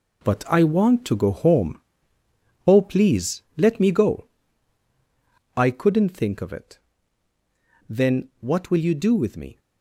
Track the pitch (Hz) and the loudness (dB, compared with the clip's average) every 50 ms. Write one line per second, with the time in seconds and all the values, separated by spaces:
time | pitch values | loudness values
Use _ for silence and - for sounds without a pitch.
0 | _ _ _ _ _ 208 196 - - - 165 170 165 156 151 180 208 240 247 240 | _ _ _ _ _ -2 -2 -2 -2 -2 2 2 2 2 2 0 2 2 2 0
1 | - - 131 101 104 101 101 - - 165 175 131 92 78 - - _ _ _ _ | 0 -4 -2 0 0 -2 -2 0 2 2 2 2 0 -4 -8 -12 _ _ _ _
2 | _ _ _ _ _ _ _ _ _ _ _ _ _ 180 190 208 190 - - 185 | _ _ _ _ _ _ _ _ _ _ _ _ _ 4 4 4 4 2 -2 0
3 | 214 196 120 92 87 - - - _ _ _ 151 170 220 220 - 190 196 175 - | 2 2 0 0 -4 -6 -10 -12 _ _ _ 0 0 0 2 2 0 0 2 2
4 | 214 185 - - _ _ _ _ _ _ _ _ _ _ _ _ _ _ _ _ | 0 0 -2 -6 _ _ _ _ _ _ _ _ _ _ _ _ _ _ _ _
5 | _ _ _ _ _ _ _ _ _ _ _ 127 123 131 127 - - 208 196 220 | _ _ _ _ _ _ _ _ _ _ _ 0 0 0 -2 0 -2 0 2 2
6 | 208 180 - - - 104 98 - 92 87 - - _ _ - _ _ _ _ _ | 0 0 -2 -4 -4 -4 -4 -6 -10 -12 -12 -16 _ _ -20 _ _ _ _ _
7 | _ _ _ _ _ _ _ _ _ _ _ _ _ _ _ _ _ - 113 113 | _ _ _ _ _ _ _ _ _ _ _ _ _ _ _ _ _ -12 -4 -2
8 | 131 131 127 127 - - _ _ - 120 160 180 180 - 180 170 160 170 165 143 | 0 0 0 -2 -6 -10 _ _ -6 -4 -4 -4 -2 -2 -2 -2 0 -2 -4 -2
9 | 165 220 240 202 127 98 - 85 69 67 - _ _ _ _ _ | 0 -2 0 0 -2 -6 -6 -12 -16 -16 -18 _ _ _ _ _